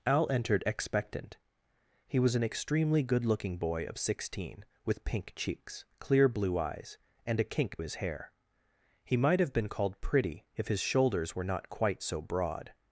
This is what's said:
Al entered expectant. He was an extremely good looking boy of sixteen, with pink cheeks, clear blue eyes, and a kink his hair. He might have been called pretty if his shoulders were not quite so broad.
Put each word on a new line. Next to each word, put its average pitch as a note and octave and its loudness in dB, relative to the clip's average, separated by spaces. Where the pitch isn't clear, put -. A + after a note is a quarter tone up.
Al C#3+ 4
entered A#2 2
expectant. - -4
He - 0
was B2 4
an A#2 2
extremely D3+ 2
good B2 2
looking G#2+ 0
boy E2 -2
of - -8
sixteen, - -6
with - -2
pink - -2
cheeks, - -8
clear C3+ 4
blue G2 2
eyes, - -4
and A2+ 0
a A2 2
kink - -2
his D#2+ -6
hair. - -6
He B2+ 0
might D3 4
have D#3 0
been G#2+ 0
called G2 -2
pretty G#2 0
if - -4
his G#2 0
shoulders G#2 2
were F#2 -4
not F#2 -4
quite - 0
so D#2+ -4
broad. F2 -4